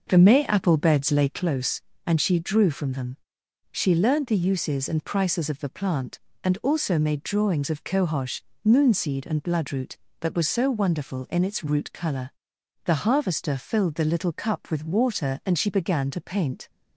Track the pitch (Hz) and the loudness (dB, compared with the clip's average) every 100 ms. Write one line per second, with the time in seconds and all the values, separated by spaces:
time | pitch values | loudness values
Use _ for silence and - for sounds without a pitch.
0 | - 180 185 262 285 202 - 160 165 151 | 4 8 8 8 4 0 2 4 4 2
1 | - 147 139 - 180 135 127 - _ - | 2 2 0 0 -2 -2 -4 -8 _ -12
2 | - 165 - 175 170 208 196 143 139 131 | -2 -2 2 0 2 2 2 0 -4 -4
3 | 123 131 _ _ _ _ _ - 196 170 | -8 -10 _ _ _ _ _ -2 2 4
4 | 214 302 277 208 180 190 - 139 139 156 | 4 2 0 0 0 0 -2 -4 -2 -4
5 | - 202 190 - 151 143 139 - 196 147 | -2 -2 0 -2 -4 -4 -6 -4 -2 -2
6 | 127 - - - 190 185 262 311 - 160 | -4 -12 -20 -6 -2 0 0 -2 0 0
7 | 151 147 - 208 214 156 143 156 - 190 | 0 -2 -2 0 0 0 -2 -6 -2 -2
8 | 175 151 127 - - - 214 254 277 202 | 0 -2 -4 -8 -14 -2 2 4 4 2
9 | 156 135 - 156 175 175 151 135 131 - | -2 -4 -2 -4 0 -2 -2 -6 -6 -12
10 | - _ 165 170 160 - 269 220 190 156 | -20 _ -4 -2 -2 0 -2 0 0 0
11 | - 131 127 175 185 - 147 147 - - | -4 -8 -4 -2 -2 -4 -2 -2 -2 -6
12 | 170 135 127 _ _ _ _ _ - 147 | -4 -4 -6 _ _ _ _ _ -2 0
13 | 202 285 233 156 - 135 - 220 180 156 | 2 0 0 -4 -4 -6 -2 -2 0 0
14 | 156 165 180 - 220 - - 156 156 196 | -2 0 -2 -4 -4 -4 -4 -6 -2 0
15 | 247 - 135 135 - 175 214 196 175 156 | 0 -2 -4 -2 -2 -2 0 -2 0 -2
16 | 135 160 - 202 147 117 - _ _ | -2 -4 -6 -2 -2 -4 -14 _ _